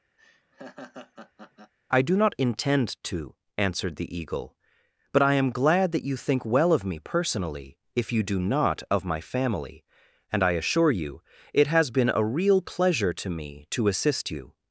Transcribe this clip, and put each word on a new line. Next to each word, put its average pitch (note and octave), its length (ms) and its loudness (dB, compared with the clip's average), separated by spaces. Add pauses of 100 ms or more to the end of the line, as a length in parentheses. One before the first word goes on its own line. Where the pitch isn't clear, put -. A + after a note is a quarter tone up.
(1900)
"I C3 100 6
do D#3+ 140 2
not G#3 220 2
intend C3 680 0
to," D#2 320 -8 (220)
answered F#2 400 -2
the F2 200 -6
eagle. D2 380 -8 (560)
"But C3+ 100 4
I C#3 120 4
am C3+ 180 2
glad E3 400 2
that - 140 -2
you C3+ 100 -2
think C3 300 -2
well C#3+ 260 4
of G2+ 140 2
me F2 140 -2
personally, D#2+ 800 -4 (180)
if A#2+ 180 0
you A2 100 2
do F#2+ 160 0
not G#2 500 0
of F#2+ 140 0
my D#2+ 160 -2
family, F2 640 -4 (480)
and G2+ 100 2
I F2+ 100 4
assure D3 400 2
you D2 300 -4 (300)
it C#3+ 160 4
has D#3 240 2
been A#2+ 180 2
a G#2+ 140 2
real F#3 380 2
pleasure C#3+ 500 0
to - 180 -6
me D2 420 -8
to G#2+ 180 2
assist - 420 -2
you. C2+ 220 -10 (160)